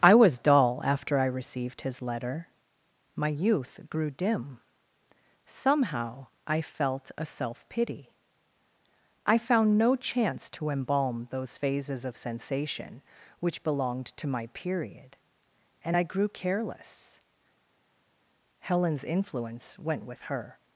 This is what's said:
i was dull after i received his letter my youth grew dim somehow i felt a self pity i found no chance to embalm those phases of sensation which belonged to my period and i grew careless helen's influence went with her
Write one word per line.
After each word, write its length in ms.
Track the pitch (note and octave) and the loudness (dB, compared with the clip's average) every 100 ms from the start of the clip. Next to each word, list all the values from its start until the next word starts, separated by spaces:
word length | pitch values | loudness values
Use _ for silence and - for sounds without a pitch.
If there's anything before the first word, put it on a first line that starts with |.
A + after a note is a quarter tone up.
i 120 | F3 | 10
was 240 | A3+ G3+ B2+ | 10 8 6
dull 420 | D3 C#3+ B2 B2 | 6 6 6 2
after 360 | C3+ C#3+ - C#3 | 0 0 0 2
i 60 | |
received 560 | C3 C3 B2+ B2+ B2 - | 2 -2 -6 -4 -6 -4
his 200 | C3+ B2 | -6 -6
letter 460 | B2 A#2 A#2+ D#3 E3+ _ _ _ _ _ _ | -6 -4 -4 -6 -8 _ _ _ _ _ _
my 120 | - D3+ | -4 -2
youth 540 | D3 G3 F3+ B2+ - - | 0 2 2 0 -14 -6
grew 220 | D#3+ D#3 | -2 -2
dim 500 | C3+ F#3+ G3 C#3 B2+ _ _ _ _ _ _ _ _ | 0 0 0 -4 -12 _ _ _ _ _ _ _ _
somehow 800 | - - C4 D4+ G3+ C3+ A#2 C3 C3 _ - | -18 0 2 4 2 0 -4 -6 -16 _ -2
i 140 | D#3+ | -2
felt 500 | D#3 - C#3 C3+ - - | -2 -2 0 0 -8 -8
a 60 | |
self 440 | D#3+ - B2 A#2+ - | -8 -4 -4 -6 -8
pity 400 | - A#3 B2+ - _ _ _ _ _ _ _ _ _ _ _ - | -4 -2 -4 -12 _ _ _ _ _ _ _ _ _ _ _ 0
i 100 | A3+ | 0
found 400 | - A3+ G#3+ G#3 | 4 2 4 4
no 180 | A3+ | 4
chance 540 | C4 - B3+ G#3 C3+ - | 2 -2 0 0 -2 -10
to 200 | - D3+ | -6 -2
embalm 560 | C#3 B2+ C#3+ C3+ A#2+ A#2+ | -2 0 0 0 -2 -6
those 300 | C3+ C3 - | -6 -6 -2
phases 480 | C#3 C#3 C3+ C3 | -2 0 -2 -4
of 100 | C3 | -4
sensation 840 | - B2+ A#2 - C#3 D3+ - - B2+ _ - - _ | -6 -6 -6 -4 -4 -2 -6 -10 -14 _ -20 -20 _
which 240 | F3 - | -4 -2
belonged 400 | D#3+ C#3+ B2+ B2 B2+ | -2 0 0 -2 -8
to 120 | - D3 | -6 -4
my 200 | B2+ A#2 | -4 -6
period 640 | - F3 F#3 A#2 E2 B2+ - _ _ _ _ _ _ | -8 -4 -2 -4 -10 -20 -20 _ _ _ _ _ _
and 140 | E3 | 0
i 80 | F3 | 0
grew 260 | E3+ F#3+ G#3 | 2 0 0
careless 920 | - F3+ G3 G#3 - - - - - _ _ _ _ _ _ _ _ _ _ _ _ _ _ | 0 -2 -2 -4 -8 -12 -12 -12 -14 _ _ _ _ _ _ _ _ _ _ _ _ _ _
helen's 440 | - F3+ F3 D3 | 0 2 2 0
influence 720 | - F3 G3 C3 A#2 A#2+ - - | 0 -2 0 -4 -4 -8 -12 -8
went 280 | D3+ C#3 B2 | -4 -4 -6
with 160 | B2 - | -12 -4
her 260 | C3+ - - _ | -4 -4 -16 _